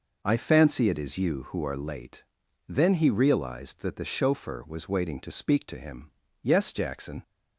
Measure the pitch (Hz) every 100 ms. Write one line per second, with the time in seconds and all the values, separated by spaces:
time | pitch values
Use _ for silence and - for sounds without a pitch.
0 | _ _ 98 113 - 156 156 - 110 76
1 | 71 - 92 71 65 90 73 69 76 69
2 | 60 - _ _ _ _ - 92 180 175
3 | 156 104 139 110 65 62 67 - 95 -
4 | 82 - 135 139 - 62 76 82 - 95
5 | 87 71 - - - 143 - 69 71 64
6 | 73 _ _ _ 113 175 202 - 78 67
7 | - 73 - _ _